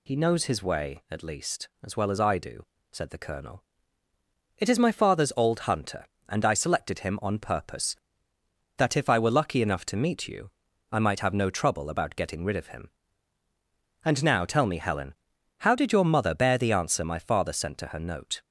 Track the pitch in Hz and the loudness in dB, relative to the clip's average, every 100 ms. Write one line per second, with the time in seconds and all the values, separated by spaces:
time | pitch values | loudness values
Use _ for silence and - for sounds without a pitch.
0 | - 135 165 170 - 110 95 80 73 69 | -4 0 2 2 0 -2 0 -2 -2 -8
1 | _ 80 80 71 - - - _ - 113 | _ -10 -8 -10 -8 -10 -12 _ -10 -2
2 | 104 98 104 92 - 55 - _ _ - | -2 2 2 2 -4 -14 -18 _ _ -10
3 | - - - 71 - 92 _ _ _ _ | -10 -10 -10 -10 -10 -16 _ _ _ _
4 | _ _ _ _ _ _ 202 240 240 - | _ _ _ _ _ _ 2 4 4 4
5 | 208 175 147 - 113 113 - 82 71 - | 4 4 2 2 2 2 0 -2 -2 -14
6 | - _ - 107 107 110 165 175 - 92 | -16 _ -4 0 2 2 0 -2 -2 -6
7 | 95 104 98 107 - 82 - - - - | -4 -4 -4 -4 -2 -4 -4 -6 -6 -6
8 | _ _ _ _ _ _ _ - 123 151 | _ _ _ _ _ _ _ -2 0 2
9 | - 117 113 131 151 127 107 92 - 95 | 4 4 4 2 2 0 2 0 -2 -2
10 | 156 - - - 98 _ _ _ _ 110 | -2 -4 -8 -12 -14 _ _ _ _ 2
11 | 107 98 101 101 98 - 143 76 71 78 | 2 2 0 2 0 2 0 0 -4 -4
12 | 78 - 85 76 92 95 - 60 - _ | -4 -4 -6 -4 -4 -4 -8 -16 -16 _
13 | _ _ _ _ _ _ _ _ _ _ | _ _ _ _ _ _ _ _ _ _
14 | 165 139 156 107 87 151 113 82 90 73 | 0 2 4 2 2 2 2 0 -2 -4
15 | 69 - _ _ _ _ 208 247 277 208 | -6 -14 _ _ _ _ 2 2 4 4
16 | 175 156 104 78 127 127 120 98 80 - | 4 4 2 2 2 4 2 2 0 -2
17 | 82 82 - 110 80 - 78 71 - 80 | -2 -4 0 0 0 -4 -6 -8 -10 -8
18 | 85 80 - - _ | -6 -8 -8 -10 _